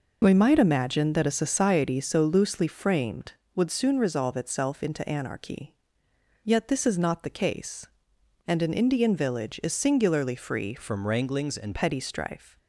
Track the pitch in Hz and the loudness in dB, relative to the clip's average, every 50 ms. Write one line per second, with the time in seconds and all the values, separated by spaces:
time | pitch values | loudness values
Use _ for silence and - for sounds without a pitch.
0 | _ _ _ _ 233 190 190 190 214 254 302 311 247 170 147 131 127 131 - 151 | _ _ _ _ 6 6 8 8 6 6 6 6 6 4 4 2 0 0 0 0
1 | 151 151 151 165 156 156 - - 156 - - - 190 202 190 160 135 131 127 135 | 0 2 0 0 0 0 0 -2 -2 -2 0 0 2 4 4 2 2 0 -2 -4
2 | 139 - - 160 156 156 165 190 208 - - - 175 156 - - - 196 190 151 | -4 0 2 2 2 4 4 4 2 2 0 -2 -4 -4 -4 -4 -2 0 0 0
3 | 123 110 82 73 - - - _ _ _ _ - 180 165 - - - 262 277 262 | -2 -4 -6 -10 -14 -16 -20 _ _ _ _ 0 0 0 0 -2 0 0 2 2
4 | 233 196 - 147 131 127 127 127 120 - - - 135 131 143 - - 151 156 - | 0 0 0 0 -2 -2 -2 -4 -6 -4 -4 -2 -2 -4 -4 -4 -6 -6 -6 -6
5 | - - 151 147 135 120 - - - - - - - - _ _ _ _ _ _ | -6 -4 -4 -6 -6 -8 -10 -14 -12 -12 -12 -12 -12 -16 _ _ _ _ _ _
6 | _ _ _ _ _ _ _ _ _ 214 226 226 220 - 277 - - 254 202 175 | _ _ _ _ _ _ _ _ _ 0 0 0 2 -2 -2 0 0 0 0 2
7 | 175 170 - - - - _ - 202 156 - - - - - - - _ _ _ | 0 0 -2 -4 -6 -12 _ -4 -4 -4 -4 -6 -12 -14 -14 -14 -16 _ _ _
8 | _ _ _ _ _ _ _ _ _ - 175 165 170 156 160 - 240 254 269 240 | _ _ _ _ _ _ _ _ _ -2 0 0 0 -2 0 0 2 2 2 2
9 | 233 226 202 156 151 131 123 117 110 - - - - 165 - - - 277 285 262 | 2 2 2 2 0 -2 -2 -4 -6 -8 -10 -6 -6 -4 -4 0 0 2 4 4
10 | 226 180 160 147 139 127 123 - - - 120 113 107 98 113 - - - 110 98 | 4 4 2 2 0 -2 -4 -8 -6 -6 -4 -4 -4 -6 -8 -10 -8 -6 -6 -4
11 | 98 104 110 120 131 127 135 143 147 147 131 - 107 104 98 - - 160 156 131 | -2 0 0 0 0 -2 -2 -2 -2 -4 -6 -6 -8 -8 -4 -2 -2 -2 -2 -4
12 | - - - - - - - - - - _ _ _ | -8 -8 -8 -8 -8 -8 -10 -12 -18 -20 _ _ _